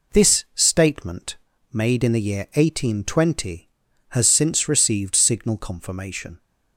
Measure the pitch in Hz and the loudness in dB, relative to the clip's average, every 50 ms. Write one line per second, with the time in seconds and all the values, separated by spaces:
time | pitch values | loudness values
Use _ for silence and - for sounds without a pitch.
0 | _ _ - 208 202 - - - - _ _ - - - - - 165 156 139 - | _ _ 4 4 6 6 2 0 -2 _ _ 0 0 2 4 4 2 2 2 -4
1 | - 85 87 - _ - - - _ _ _ _ _ _ - 107 110 120 123 120 | -10 -12 -12 -10 _ -14 -16 -16 _ _ _ _ _ _ -4 -2 0 0 0 2
2 | 127 120 117 117 101 104 101 98 101 _ - 147 156 160 - - - 120 107 104 | 2 2 0 0 -2 -2 -4 -6 -6 _ 2 2 2 2 0 -2 -4 -2 -2 -4
3 | 95 - - 165 160 170 147 - - 95 85 82 _ _ _ _ _ _ _ _ | -6 -2 0 2 2 2 0 -2 -6 -8 -10 -10 _ _ _ _ _ _ _ _
4 | _ _ - 123 113 - - - 151 160 170 - - - 151 - - - 113 101 | _ _ -2 2 2 4 4 2 2 0 0 -2 -2 0 2 2 2 2 0 -2
5 | 98 95 - - - - 120 104 - 117 110 98 - - 92 85 - - 92 95 | -2 -2 0 2 2 2 0 0 -2 -4 -4 -4 -6 -10 -10 -10 -10 -10 -10 -10
6 | 95 95 92 - - - 85 - _ _ _ _ _ _ _ | -10 -10 -12 -12 -12 -14 -16 -18 _ _ _ _ _ _ _